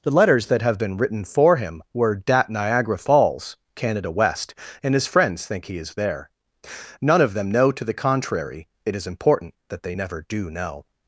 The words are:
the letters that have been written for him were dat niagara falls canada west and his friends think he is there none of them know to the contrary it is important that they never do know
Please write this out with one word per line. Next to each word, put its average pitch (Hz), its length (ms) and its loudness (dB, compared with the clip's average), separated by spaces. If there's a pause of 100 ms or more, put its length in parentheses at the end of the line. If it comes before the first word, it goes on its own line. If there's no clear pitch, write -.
the 151 60 -2
letters 147 380 4
that 113 160 2
have 113 160 0
been 98 180 -4
written 107 280 -2
for 160 320 4
him 82 260 -8 (100)
were 113 220 0
dat 127 340 0
niagara 107 480 0
falls 107 600 2 (180)
canada 104 340 -4
west 87 460 0 (260)
and 135 140 0
his 135 100 2
friends 123 400 0
think 95 200 -8
he 95 120 -8
is 78 160 -10
there 90 380 -4 (720)
none 156 200 4
of 117 120 2
them 98 180 -2
know 127 200 4
to 131 140 -8
the 110 80 -4
contrary 87 760 -4 (180)
it 98 100 -2
is 98 120 -8
important 90 460 0 (160)
that 92 140 -12
they 90 120 -8
never 87 360 -8
do 101 220 -6
know 78 340 -8 (220)